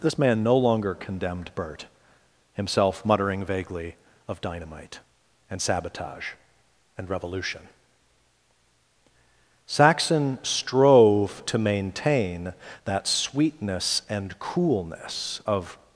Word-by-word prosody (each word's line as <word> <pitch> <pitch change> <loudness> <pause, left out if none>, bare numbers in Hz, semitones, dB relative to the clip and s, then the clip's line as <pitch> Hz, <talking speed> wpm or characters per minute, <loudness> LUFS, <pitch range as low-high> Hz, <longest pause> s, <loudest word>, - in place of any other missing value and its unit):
This 160 -1 -1
man 120 -6 +3
no 120 +4 +4
longer 110 -7 +1
condemned 90 -2 -8
Bert, 80 -6 -9 0.7
himself 100 +1 0
muttering 100 -2 +1
vaguely 90 -3 -7 0.3
of - - -9
dynamite, 80 -2 -11 0.5
and - - -8
sabotage, - - -4 0.7
and 95 - -11
revolution. 90 -1 -6 2.1
Saxon 145 -3 +4
strove 130 -8 +5
to - - -1
maintain 100 - -1 0.3
that - - -3
sweetness 140 - 0
and 100 -3 -7
coolness 105 - -3
of - - -3
100 Hz, 90 wpm, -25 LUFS, 90-130 Hz, 2.1 s, strove